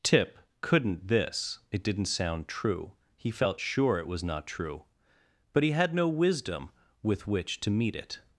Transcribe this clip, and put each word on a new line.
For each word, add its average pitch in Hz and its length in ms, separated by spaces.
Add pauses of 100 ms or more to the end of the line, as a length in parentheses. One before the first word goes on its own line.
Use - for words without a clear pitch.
Tip - 360 (220)
couldn't 95 480
this: - 500 (120)
it 101 120
didn't 101 220
sound 82 420
true; 85 460 (220)
he - 140
felt 101 320
sure 131 380
it 80 80
was 87 180
not 78 220
true; 78 380 (680)
but 147 100
he 151 100
had 165 220
no 175 140
wisdom 151 640 (320)
with 107 240
which 101 340
to - 100
meet 110 240
it. - 260 (180)